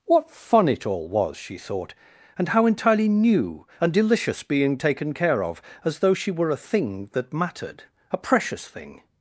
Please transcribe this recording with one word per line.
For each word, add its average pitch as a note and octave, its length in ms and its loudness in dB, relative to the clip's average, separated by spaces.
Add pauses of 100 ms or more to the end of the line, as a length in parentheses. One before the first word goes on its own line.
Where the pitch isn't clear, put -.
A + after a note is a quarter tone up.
What E4 260 4
fun - 360 2
it A#2+ 180 -2
all F2 220 -4
was, F2 300 0
she - 220 -14
thought, F#2 360 -8 (440)
and F3 120 -2
how A3+ 180 2
entirely A3 420 2
new G#3 580 2 (140)
and E3+ 120 2
delicious G#3+ 500 0
being C#3 340 0
taken D3+ 360 -2
care D3 300 0
of E2+ 200 -6 (220)
as D#3 160 -4
though F#3+ 140 4
she - 160 -4
were E3 200 -2
a C#3 60 0
thing G2+ 560 -4
that B2+ 200 -4
mattered, D#3+ 520 -8 (260)
a - 60 -2
precious - 520 -2
thing! D2 340 -18 (180)